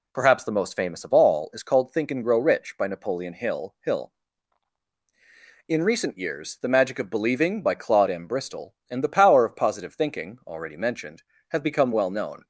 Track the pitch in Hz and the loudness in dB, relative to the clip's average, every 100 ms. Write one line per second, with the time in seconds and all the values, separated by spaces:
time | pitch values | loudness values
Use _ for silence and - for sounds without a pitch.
0 | _ - 131 123 - 104 87 - 92 82 | _ 2 4 4 2 -2 -2 -4 -6 -6
1 | - 147 131 78 - 113 - 131 127 165 | 2 6 6 4 -4 -14 0 0 2 -4
2 | 147 135 117 117 151 - - - 98 95 | -4 -4 0 2 2 0 -2 -6 -6 -4
3 | - 90 90 87 117 73 90 _ - 98 | -6 -6 -6 -6 -6 -4 -8 _ -4 -4
4 | 57 _ _ _ _ _ _ _ _ _ | -6 _ _ _ _ _ _ _ _ _
5 | _ _ _ _ - _ - 160 180 233 | _ _ _ _ -20 _ -4 0 0 -2
6 | 151 92 87 73 78 - 127 131 131 127 | -4 -6 -8 -8 -12 -8 0 2 2 -2
7 | 101 110 113 127 170 208 123 90 - 107 | -6 -2 -2 0 -2 0 -4 -4 2 4
8 | 95 85 85 127 - 78 - _ _ 127 | 4 0 -6 -8 -6 -14 -14 _ _ -6
9 | 143 190 196 139 110 - 117 101 87 - | -2 4 8 8 4 0 -2 -2 -14 -4
10 | 151 - 82 123 - 80 80 76 117 117 | -4 -4 -12 -14 -14 -12 -12 -6 -6 -6
11 | 76 80 _ _ _ 160 147 147 127 110 | -14 -18 _ _ _ -4 -2 0 2 2
12 | 95 104 80 71 | -2 -4 -8 -10